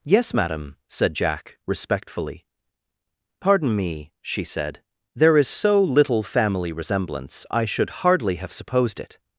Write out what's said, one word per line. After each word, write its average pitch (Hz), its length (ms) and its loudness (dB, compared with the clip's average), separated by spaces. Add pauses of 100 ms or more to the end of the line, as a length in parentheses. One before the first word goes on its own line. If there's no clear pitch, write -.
"Yes, 214 300 2
madam," 78 440 -2 (100)
said 87 280 -2
Jack, 78 520 -4
respectfully. 87 800 -4 (920)
"Pardon 160 360 2
me," 82 460 -4
she - 220 -6
said, 73 380 -6 (340)
"there 156 220 6
is 143 100 4
so 208 340 2
little 135 400 2
family 98 520 0
resemblance, 78 760 -4
I 117 160 0
should - 360 -4
hardly 143 340 2
have 87 160 -10
supposed - 480 -2
it." - 200 -14 (200)